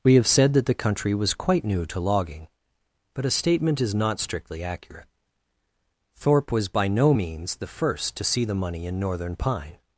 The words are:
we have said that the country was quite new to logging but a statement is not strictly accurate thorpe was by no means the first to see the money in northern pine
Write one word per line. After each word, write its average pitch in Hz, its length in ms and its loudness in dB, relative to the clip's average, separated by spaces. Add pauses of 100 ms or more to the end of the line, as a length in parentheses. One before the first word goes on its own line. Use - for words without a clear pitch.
we 131 120 8
have 120 100 8
said 139 280 4
that 135 120 4
the 127 80 0
country 104 400 -2
was 104 220 0
quite - 280 0
new 95 240 -2
to - 120 -8
logging 87 480 -2 (640)
but 131 120 -6
a 135 40 0
statement 160 500 0
is 113 140 0
not 107 260 0
strictly 82 440 -8
accurate - 420 -10 (1080)
thorpe 143 360 2
was 107 180 0
by 101 180 0
no 120 260 4
means 85 460 -2
the 90 100 -8
first - 480 -4
to - 80 -8
see 120 220 -2
the 107 100 -4
money 87 300 -4
in 90 140 -4
northern 90 360 -4
pine 85 440 -6 (180)